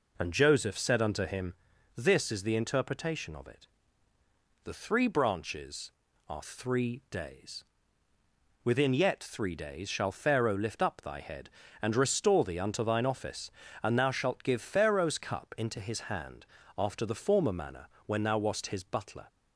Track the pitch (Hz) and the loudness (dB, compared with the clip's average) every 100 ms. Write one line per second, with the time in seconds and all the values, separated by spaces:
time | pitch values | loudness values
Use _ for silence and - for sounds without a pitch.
0 | _ - 87 85 147 143 104 - - 120 | _ -4 -4 6 6 6 4 -4 2 4
1 | 107 101 90 95 90 - _ _ _ - | 4 2 -2 -2 -4 -8 _ _ _ -2
2 | 135 175 - 104 101 110 113 135 123 131 | 4 4 2 -2 0 0 2 -2 -2 -4
3 | 165 160 - 76 - - - _ _ _ | -4 -6 -8 -12 -14 -20 -20 _ _ _
4 | _ _ _ _ _ _ - - - 226 | _ _ _ _ _ _ -14 -12 0 2
5 | 247 156 123 90 - 78 69 - - _ | 4 4 4 2 -4 -10 -10 -12 -14 _
6 | _ _ - 76 - - 127 123 120 117 | _ _ -10 -8 -8 -8 -2 0 0 -4
7 | _ 95 73 65 - - _ _ _ _ | _ -8 -8 -12 -16 -16 _ _ _ _
8 | _ _ _ _ _ _ 123 120 143 131 | _ _ _ _ _ _ 0 2 4 4
9 | 190 - - - 101 80 73 71 101 - | 2 2 -8 -4 -4 -4 -8 -8 -8 -2
10 | 98 - 151 139 117 98 107 - 185 - | -2 0 2 4 4 2 -2 0 -2 -2
11 | 76 71 - 71 - - - - 107 110 | -10 -10 -10 -12 -14 -20 -20 -4 0 2
12 | 131 - 214 190 107 85 101 101 110 113 | 2 4 4 4 4 0 -2 0 2 2
13 | 127 131 - - - - - - 107 117 | 2 -2 -8 -10 -14 -16 -20 -4 0 2
14 | 135 127 131 - - 120 - 190 220 202 | 2 0 -2 -2 -2 -2 0 2 4 4
15 | 170 - - - - - 110 123 98 110 | 0 -2 -6 -8 -8 -6 -6 -4 -6 -6
16 | - 95 67 60 - - - - 101 - | -4 -6 -6 -14 -20 -20 -12 -2 -2 -2
17 | 110 120 - 202 139 90 71 65 - - | -4 -2 2 4 4 0 -6 -12 -18 -18
18 | - 104 107 110 104 101 - 98 - 113 | -4 0 2 2 0 -2 -6 -8 -4 -4
19 | - - 53 _ _ | -4 -16 -18 _ _